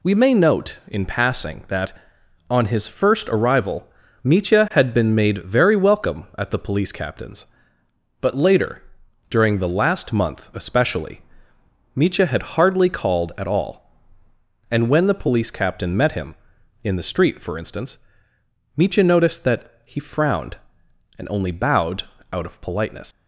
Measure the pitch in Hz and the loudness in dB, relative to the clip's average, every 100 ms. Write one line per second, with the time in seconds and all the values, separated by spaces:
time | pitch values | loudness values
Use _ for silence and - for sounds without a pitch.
0 | 180 202 262 240 165 98 - - - 98 | 2 2 4 4 4 2 -2 -12 -8 -6
1 | 95 - 123 123 80 104 - 95 95 - | -4 0 0 0 -6 -10 -6 -4 -4 -8
2 | _ _ _ _ _ 123 107 113 - - | _ _ _ _ _ 0 0 -2 -2 0
3 | 202 214 - 110 117 135 98 76 - _ | 2 2 0 0 2 2 0 -8 -10 _
4 | _ _ 123 180 - 214 214 160 131 117 | _ _ 2 2 4 2 4 2 2 2
5 | 113 110 104 101 92 113 180 214 196 208 | 2 4 2 -2 -2 2 2 4 4 2
6 | 90 78 - - 101 101 - 101 98 - | -2 -6 -12 -10 -6 -4 -2 -2 -2 -6
7 | 78 - - - - _ _ _ _ _ | -10 -10 -14 -14 -18 _ _ _ _ _
8 | _ _ 127 135 175 196 - - - - | _ _ -4 2 4 4 0 -8 -20 -20
9 | - _ _ 113 110 101 90 92 135 180 | -20 _ _ 2 2 2 0 0 0 0
10 | - 107 87 67 - - - 123 123 87 | -2 -2 -2 -4 -14 -10 -2 0 0 -2
11 | 78 - - - _ _ _ _ _ 131 | -8 -14 -20 -20 _ _ _ _ _ 0
12 | 170 175 180 123 - - 185 185 180 - | 0 2 0 0 -2 2 2 4 0 0
13 | 104 90 87 - 95 101 64 - _ _ | -2 0 -2 -6 -2 -2 -2 -12 _ _
14 | _ - _ _ _ _ _ 117 117 151 | _ -20 _ _ _ _ _ 0 2 4
15 | 196 196 135 120 113 - 95 - 90 95 | 2 0 0 0 0 -2 -4 -2 -2 0
16 | 151 - 71 - _ _ _ _ 110 92 | 0 -2 -10 -16 _ _ _ _ -4 -2
17 | - - 175 - - 80 85 - 120 - | -2 2 0 0 -8 -8 -8 -8 -10 -14
18 | _ _ _ _ _ _ _ - 190 202 | _ _ _ _ _ _ _ 0 2 4
19 | 180 175 165 - 127 117 - _ _ - | 4 4 2 0 -2 -2 -6 _ _ -12
20 | - - 151 90 58 - _ _ _ _ | -8 -2 0 0 -6 -16 _ _ _ _
21 | _ - - 104 92 87 131 127 85 98 | _ -14 -6 -2 -2 -2 0 0 0 -6
22 | - _ _ 92 78 - - 101 110 - | -10 _ _ -8 -8 -10 -8 -4 -4 -6
23 | - - | -16 -18